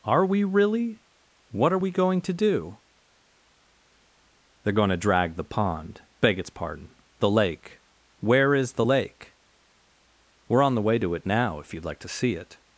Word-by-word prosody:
"Are 185 +5 +4
we 200 +1 +1
really? 210 +3 +1 0.5
What - - +2
are 190 0 +1
we 190 0 -1
going 185 0 +1
to 185 +2 -4
do?" 210 +3 -1 1.8
"They're 105 +1 +1
going 100 -2 +3
to 90 0 -3
drag 90 -4 +2
the - - -6
pond, 85 -6 -5 0.2
beg - - +4
its - - -7
pardon, - - -10 0.3
the - - +3
lake. 100 -7 -1 0.4
Where 135 +6 +5
is 130 -2 0
the 115 -3 0
lake?" 135 +3 -1 1.1
"We're 125 +5 +5
on 135 -2 +3
the 110 - 0
way 110 +2 +2
to 90 -6 -2
it 85 - -7
now, 105 -5 0
if 75 - -17
you'd 80 +1 -11
like 75 -3 -8
to - - -14
see - - -1
it." - - -13
120 Hz, 175 wpm, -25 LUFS, -, 1.8 s, Where